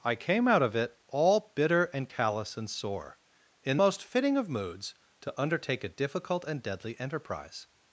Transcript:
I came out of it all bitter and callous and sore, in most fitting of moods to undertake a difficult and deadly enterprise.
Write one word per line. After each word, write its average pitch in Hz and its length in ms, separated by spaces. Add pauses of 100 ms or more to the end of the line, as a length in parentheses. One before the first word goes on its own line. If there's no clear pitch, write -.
I 120 120
came 226 320
out 202 160
of 110 120
it 117 320
all 190 480
bitter 170 300
and 139 240
callous 107 500
and 110 120
sore, 90 500 (440)
in 139 180
most 196 240
fitting 277 320
of 226 120
moods 98 440 (280)
to - 200
undertake 143 420
a 95 60
difficult 175 560
and 151 160
deadly 110 400
enterprise. 127 680 (260)